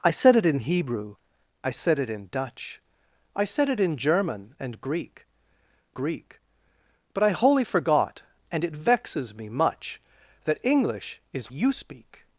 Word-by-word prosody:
"I 175 Hz, -, +7 dB
said 250 Hz, +9 st, +8 dB
it 225 Hz, -7 st, +5 dB
in 140 Hz, -4 st, +2 dB
Hebrew 120 Hz, -9 st, -2 dB, 0.5 s
I -, -, 0 dB
said 160 Hz, -3 st, +1 dB
it 135 Hz, -4 st, -2 dB
in 105 Hz, -4 st, -8 dB
Dutch 130 Hz, -2 st, -6 dB, 0.5 s
I 205 Hz, -, +2 dB
said 280 Hz, +8 st, +1 dB
it 260 Hz, -5 st, 0 dB
in 175 Hz, -6 st, +2 dB
German 140 Hz, -, 0 dB
and 120 Hz, -4 st, -8 dB
Greek 155 Hz, +6 st, -6 dB, 0.7 s
Greek: -, -, -6 dB, 0.7 s
But 205 Hz, -, +2 dB
I 210 Hz, -, +6 dB
wholly 265 Hz, +7 st, +5 dB
forgot 170 Hz, -7 st, +2 dB, 0.3 s
(and 165 Hz, 0 st, -2 dB
it 165 Hz, -3 st, -2 dB
vexes 150 Hz, -, +1 dB
me 110 Hz, -1 st, -12 dB
much) -, -, -1 dB, 0.4 s
That 155 Hz, 0 st, 0 dB
English 265 Hz, -1 st, +1 dB
is 125 Hz, -4 st, -6 dB
you 250 Hz, -, +1 dB
speak!" -, -, -14 dB
160 Hz, 155 wpm, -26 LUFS, 125-205 Hz, 0.7 s, said